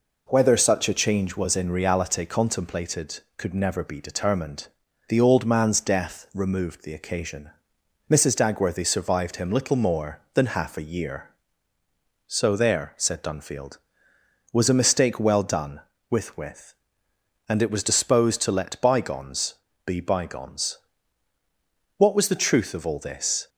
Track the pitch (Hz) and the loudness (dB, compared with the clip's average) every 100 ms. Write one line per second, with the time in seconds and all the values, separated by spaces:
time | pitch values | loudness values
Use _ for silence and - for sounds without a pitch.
0 | _ _ - 135 131 - - 107 - 95 | _ _ 0 4 6 4 4 2 0 0
1 | - 104 92 - 90 95 90 90 92 92 | 0 0 -2 -4 -2 -2 -2 0 2 2
2 | 90 - 87 - 113 - 85 90 87 - | 0 -4 -2 -2 0 -2 -6 -6 -6 -8
3 | 78 - _ - 101 95 98 87 80 73 | -10 -14 _ -10 -6 -2 -2 -4 -8 -10
4 | 73 - 101 95 76 73 - _ _ _ | -10 -2 0 0 -4 -12 -18 _ _ _
5 | _ 113 123 131 113 113 110 104 - 95 | _ 4 6 4 4 2 2 0 0 -2
6 | 87 - - 95 95 95 87 - - 78 | -2 -12 -14 -4 -2 -2 -4 -8 -14 -12
7 | - 87 82 73 73 _ _ _ _ _ | -8 -8 -8 -12 -16 _ _ _ _ _
8 | _ 151 139 - 113 101 92 85 87 101 | _ 2 2 2 0 2 -2 0 -2 -2
9 | 87 92 87 - 90 120 139 131 104 80 | 0 0 0 -6 -2 -2 0 0 2 0
10 | 76 73 _ - 127 95 78 - 78 87 | -4 -12 _ 0 0 -2 -6 -8 -8 -6
11 | 76 67 - _ _ _ _ _ _ _ | -6 -8 -14 _ _ _ _ _ _ _
12 | _ _ _ - 113 101 117 87 73 - | _ _ _ 0 0 4 2 2 -4 -6
13 | - 82 82 76 - 69 69 - _ _ | -4 -4 -6 -8 -10 -12 -12 -18 _ _
14 | _ _ _ _ _ 117 117 127 120 - | _ _ _ _ _ 2 4 4 4 4
15 | 127 - 107 104 98 82 71 73 _ _ | 2 2 2 2 2 -4 -4 -12 _ _
16 | _ 117 - - 73 - - _ _ _ | _ -2 -2 -12 -12 -14 -20 _ _ _
17 | _ _ _ _ - 107 113 101 - - | _ _ _ _ -2 0 2 0 0 -2
18 | - 120 117 - - 95 90 - 123 127 | 4 4 4 0 -2 -2 -4 2 2 2
19 | - 69 67 65 - - _ _ - 90 | -2 -8 -8 -8 -8 -10 _ _ -6 -6
20 | 85 92 85 64 65 73 - - _ _ | 0 -2 -2 -10 -12 -8 -8 -8 _ _
21 | _ _ _ _ _ _ _ _ _ _ | _ _ _ _ _ _ _ _ _ _
22 | 202 202 196 185 - 135 - 87 82 71 | 4 4 0 0 2 2 2 -6 -6 -6
23 | 71 69 - - - | -8 -6 -4 -4 -6